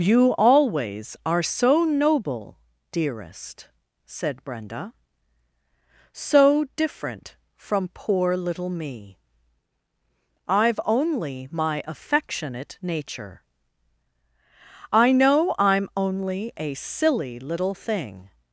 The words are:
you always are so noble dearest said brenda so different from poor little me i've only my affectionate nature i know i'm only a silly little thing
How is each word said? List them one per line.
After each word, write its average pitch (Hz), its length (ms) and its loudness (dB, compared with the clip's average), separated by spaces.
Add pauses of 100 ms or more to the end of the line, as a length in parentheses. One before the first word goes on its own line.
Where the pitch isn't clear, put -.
you 240 340 4
always 175 800 2 (120)
are 170 160 2
so 277 400 2
noble 277 720 0 (340)
dearest 120 760 -6 (340)
said 139 400 -6
brenda 123 520 -10 (1160)
so 285 540 4 (100)
different - 640 -6 (180)
from 196 380 -2
poor 180 420 0
little 180 360 -4
me 127 480 -8 (1300)
i've 214 400 2
only 214 640 0
my 160 360 -2
affectionate - 960 -4
nature 139 600 -8 (1500)
i 233 180 6
know 277 480 4
i'm 196 380 2
only 190 600 -2
a 151 180 -4
silly 147 680 -2
little 170 340 -2
thing 107 560 -6 (220)